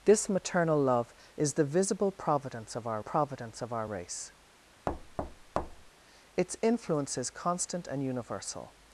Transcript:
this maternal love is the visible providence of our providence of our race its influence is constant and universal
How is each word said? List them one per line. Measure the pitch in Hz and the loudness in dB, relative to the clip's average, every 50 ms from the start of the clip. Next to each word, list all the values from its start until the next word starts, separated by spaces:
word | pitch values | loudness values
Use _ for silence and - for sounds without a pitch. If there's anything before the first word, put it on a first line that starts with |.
| - | 8
this | - 214 220 - | 8 6 6 6
maternal | - 196 180 - - - 180 170 160 156 147 | 0 0 0 0 0 2 2 4 4 4 4
love | 139 131 123 120 117 - - - - - - | 6 6 4 4 2 -2 -8 -20 -20 -18 -2
is | - 156 143 - | 0 0 0 4
the | - 151 | 2 2
visible | 139 147 180 190 - 220 185 208 196 | 4 4 2 2 2 0 0 0 0
providence | 185 - - 170 151 139 135 127 - 117 110 - - | 0 -2 0 2 2 2 0 -4 -10 -10 -12 -8 -8
of | 120 110 | -6 -4
our | 120 110 107 | -2 -4 -4
providence | 107 - - 156 147 139 139 - 123 113 - - | -4 0 2 2 2 2 -2 -10 -10 -12 -8 -8
of | 127 113 120 | -8 -4 -4
our | 113 110 107 | -4 -4 -4
race | 104 92 87 - - - - - - - - - - - - - - - - - - - - - - - - - - - - - - - - - - - - - - - - - - - - - - | -6 -6 -6 -8 -10 -12 -12 -14 -16 -20 -20 -20 -20 -20 -20 -20 -20 -6 -4 -4 -4 -4 -12 -10 -8 -8 -8 -8 -12 -18 -20 -4 -2 -2 -2 -2 -12 -18 -20 -20 -20 -20 -20 -20 -20 -20 -20 -6 -2
its | - 180 - - - | -2 -2 -2 -2 0
influence | - 226 233 233 - - 165 147 139 - - | 2 2 2 2 0 -2 -2 0 0 -2 -4
is | 131 123 - | -6 -6 -6
constant | - - - 180 175 180 - - - 175 170 | -8 -4 -2 -2 -2 -2 -4 -6 -6 -8 -6
and | - 135 143 | -6 -4 -4
universal | 139 131 127 123 110 - 110 95 - - - 82 58 - - - - - | -2 -2 -4 -4 -4 -6 -8 -8 -8 -10 -10 -10 -14 -14 -18 -20 -20 -20